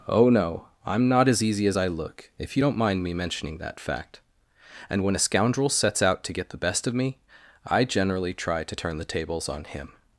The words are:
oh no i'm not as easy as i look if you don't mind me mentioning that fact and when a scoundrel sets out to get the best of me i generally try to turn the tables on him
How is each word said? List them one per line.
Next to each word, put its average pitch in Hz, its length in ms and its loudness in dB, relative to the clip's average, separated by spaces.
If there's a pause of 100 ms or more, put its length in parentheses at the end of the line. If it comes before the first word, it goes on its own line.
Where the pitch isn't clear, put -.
oh 117 220 6
no 92 380 2 (180)
i'm 117 220 2
not 127 200 6
as 113 160 4
easy 104 240 2
as 98 100 2
i 92 120 2
look - 520 -8
if - 160 -10
you 135 80 4
don't 139 160 2
mind 101 260 2
me 87 100 -4
mentioning 82 440 -6
that - 220 -10
fact - 420 -8 (680)
and 98 140 0
when 98 120 2
a 85 40 -2
scoundrel 123 500 2
sets - 340 0
out 92 220 2
to 95 80 -8
get 87 180 -8
the 98 60 -12
best 90 300 -2
of 120 80 -2
me 131 220 -2 (480)
i 110 180 2
generally 95 500 0
try 82 300 -2
to - 120 -8
turn 80 240 -4
the 76 80 -6
tables 82 440 -4
on 76 160 -8
him - 280 -12 (260)